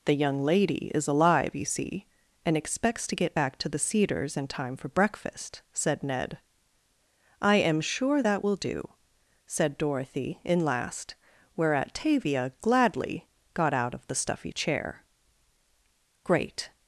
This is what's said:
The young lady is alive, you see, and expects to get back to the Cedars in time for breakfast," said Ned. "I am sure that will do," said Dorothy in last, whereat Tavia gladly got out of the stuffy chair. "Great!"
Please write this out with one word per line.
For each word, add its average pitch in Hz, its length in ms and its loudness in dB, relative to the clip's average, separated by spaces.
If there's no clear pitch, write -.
The 147 100 4
young 139 280 0
lady 165 520 2
is 151 120 0
alive, 151 480 4
you 143 100 -6
see, - 420 -6
and 160 120 2
expects - 500 -2
to - 80 -4
get 170 200 -2
back 139 260 -2
to - 100 -6
the 151 100 -4
Cedars 156 580 0
in 139 100 -4
time 131 300 -8
for - 120 -10
breakfast," - 720 -2
said - 300 -2
Ned. 135 360 -4
"I 208 160 4
am 160 240 2
sure 269 420 0
that 208 240 0
will 202 140 0
do," - 340 -6
said 151 320 0
Dorothy 143 680 -4
in 175 200 2
last, 123 500 -4
whereat 156 380 0
Tavia 143 680 0
gladly 233 680 0
got 156 180 2
out 127 220 -2
of 127 140 -14
the 135 60 -6
stuffy - 380 -4
chair. - 520 -4
"Great!" - 460 0